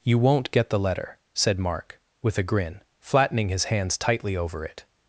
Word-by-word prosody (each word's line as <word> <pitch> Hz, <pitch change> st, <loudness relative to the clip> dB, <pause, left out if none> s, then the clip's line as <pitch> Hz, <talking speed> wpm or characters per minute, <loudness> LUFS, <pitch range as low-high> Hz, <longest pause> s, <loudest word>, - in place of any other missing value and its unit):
"You 120 Hz, -1 st, +4 dB
won't 130 Hz, +2 st, +4 dB
get 115 Hz, -2 st, +3 dB
the 105 Hz, -, +1 dB
letter," 95 Hz, -2 st, -3 dB, 0.2 s
said 105 Hz, -4 st, +3 dB
Mark, 90 Hz, -3 st, -5 dB, 0.2 s
with 110 Hz, -, -1 dB
a 100 Hz, -, +2 dB
grin, 95 Hz, -1 st, -2 dB, 0.2 s
flattening 125 Hz, -7 st, +2 dB
his 95 Hz, -1 st, +1 dB
hands 95 Hz, -5 st, 0 dB
tightly 105 Hz, -5 st, 0 dB
over 85 Hz, -2 st, -5 dB
it. -, -, -12 dB
105 Hz, 190 wpm, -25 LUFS, 95-120 Hz, 0.2 s, You